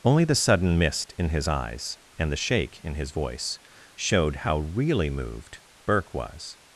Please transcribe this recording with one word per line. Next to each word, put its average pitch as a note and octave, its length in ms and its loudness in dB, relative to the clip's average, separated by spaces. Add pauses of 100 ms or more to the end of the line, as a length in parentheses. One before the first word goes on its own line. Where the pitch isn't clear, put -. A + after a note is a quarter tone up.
Only D3+ 220 6
the D#3 100 2
sudden F2+ 440 4
mist - 380 0
in F2 120 0
his D2+ 180 0
eyes B1 520 -4 (180)
and D#2 140 0
the D2 60 -2
shake G2 460 -2
in D#2 120 -6
his D2 160 -6
voice B1 500 -6 (360)
showed D2+ 420 0
how D#2 220 -2
really F#2 500 0
moved A#1+ 520 -10 (240)
Burke G#2 280 0
was. C#2+ 440 -10 (180)